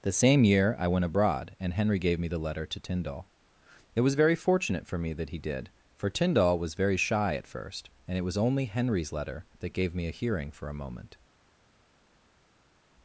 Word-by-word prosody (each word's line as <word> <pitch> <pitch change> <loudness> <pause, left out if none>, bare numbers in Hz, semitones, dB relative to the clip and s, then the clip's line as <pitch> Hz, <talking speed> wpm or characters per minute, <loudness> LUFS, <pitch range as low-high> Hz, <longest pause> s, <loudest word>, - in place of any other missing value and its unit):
The 100 - 0
same 125 +7 +7
year 100 +2 +6
I 90 - 0
went 90 0 +2
abroad, 100 +2 +1
and 90 -2 -3
Henry 105 0 +1
gave 85 -1 +1
me 85 - -2
the 85 0 -4
letter 80 0 -5
to - - -7
Tyndall. 85 -6 -6 0.7
It 115 - +3
was 135 +2 +4
very 155 +3 +6
fortunate 185 +2 +1
for 90 - -5
me 80 -1 -4
that 80 +1 -7
he 85 - -7
did, 75 -5 -7 0.3
for 100 - -3
Tyndall 95 - +3
was 85 -1 -5
very 95 -1 +1
shy 105 0 +2
at - - -7
first, - - -11 0.2
and 90 - -4
it - - -1
was 90 +3 -3
only 130 +5 +2
Henry's 115 - -1
letter - - -7
that - - -6
gave 95 -2 -2
me 85 -2 -4
a - - -5
hearing 95 -12 -3
for 75 - -11
a - - -8
moment. 70 -4 -12
90 Hz, 200 wpm, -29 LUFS, 85-110 Hz, 0.7 s, same